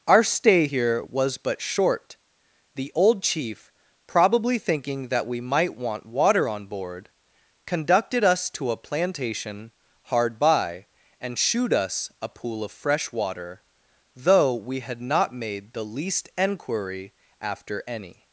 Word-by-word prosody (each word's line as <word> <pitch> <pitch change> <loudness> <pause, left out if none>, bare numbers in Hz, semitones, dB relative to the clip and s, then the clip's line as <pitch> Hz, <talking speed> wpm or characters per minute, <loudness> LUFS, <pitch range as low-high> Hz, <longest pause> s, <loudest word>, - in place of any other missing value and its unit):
Our 225 - +9
stay 195 -7 +5
here 120 -5 0
was 135 0 -2
but - - -3
short. - - 0 0.6
The 135 +1 -7
old 195 +4 +5
chief, 120 - -2 0.3
probably 235 +7 +4
thinking 140 - -3
that 120 -2 0
we 120 0 -4
might 145 +8 +1
want 115 -4 -6
water 115 +4 +3
on 105 -2 -6
board, 95 -3 -9 0.6
conducted 185 - +2
us 180 -2 +4
to 130 -5 -4
a 115 - -1
plantation 115 - -5 0.3
hard 120 -2 0
by, 100 - +2 0.3
and 125 -1 -7
shewed 240 +1 +2
us 95 -2 0
a - - -6
pool 115 -2 -8
of 105 - -7
fresh 145 +1 -1
water, 90 -6 -6 0.5
though 135 -1 +5
we 125 +4 -6
had 125 -1 -8
not 125 +1 +1
made 105 -3 -7
the 110 - -6
least 145 - -3
enquiry 105 - -3 0.3
after 105 - -6
any. 110 -7 -10
125 Hz, 140 wpm, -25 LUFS, 110-170 Hz, 0.6 s, Our